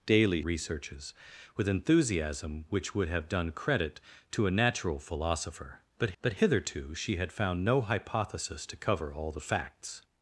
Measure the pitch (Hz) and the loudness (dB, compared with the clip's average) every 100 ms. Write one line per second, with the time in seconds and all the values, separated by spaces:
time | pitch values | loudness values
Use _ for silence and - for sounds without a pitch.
0 | - 110 107 87 78 85 - 78 - 73 | 6 6 6 2 0 -4 -4 -6 -8 -14
1 | - - - - - - 98 95 113 165 | -14 -18 -20 -20 -10 -2 2 2 6 4
2 | 131 87 76 73 80 76 78 98 - 104 | 4 0 0 -4 -6 -8 -2 -2 0 -2
3 | 87 85 78 95 82 - - 127 78 - | 0 0 0 -2 0 -2 0 0 0 -6
4 | - - _ - 98 95 120 120 92 71 | -20 -20 _ 0 2 4 2 2 -4 -4
5 | - 78 82 80 - 78 65 - _ _ | -6 -2 0 0 -4 -10 -16 -18 _ _
6 | 120 - 127 - 220 113 - 76 69 82 | -4 -2 -4 2 4 4 2 -6 -8 -6
7 | - 87 90 - 98 90 98 135 107 104 | -2 -2 -2 0 0 2 4 2 2 -2
8 | - 113 98 - - 87 - - - 92 | 0 -2 -2 -6 -8 -10 -12 -4 0 0
9 | 76 73 78 76 - 98 73 _ - - | -2 -4 -6 -6 -2 -2 -2 _ -16 -16
10 | _ _ | _ _